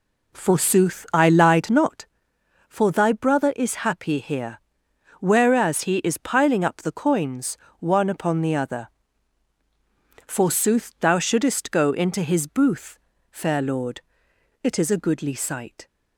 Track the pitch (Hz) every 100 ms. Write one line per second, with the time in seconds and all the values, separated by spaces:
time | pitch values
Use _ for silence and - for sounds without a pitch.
0 | _ _ _ - - 180 - 196 185 -
1 | - 165 165 165 165 165 - 247 320 -
2 | - _ _ _ _ _ _ - 214 180
3 | 214 220 262 277 285 - 247 - 226 185
4 | - 143 - 139 117 117 _ _ _ _
5 | _ _ 185 220 240 254 190 151 - 190
6 | 170 - - 254 294 226 175 - 160 -
7 | 294 269 143 127 - - _ _ 170 196
8 | 196 196 175 165 160 151 135 120 117 _
9 | _ _ _ _ _ _ _ _ _ _
10 | _ - - - 185 - 208 226 - _
11 | 165 180 - 233 269 - - 175 147 -
12 | 180 196 156 175 147 - 277 170 - -
13 | _ _ _ - 170 147 135 131 123 120
14 | _ _ _ _ _ _ 254 - 165 202
15 | 170 156 143 131 - 131 120 - - _
16 | _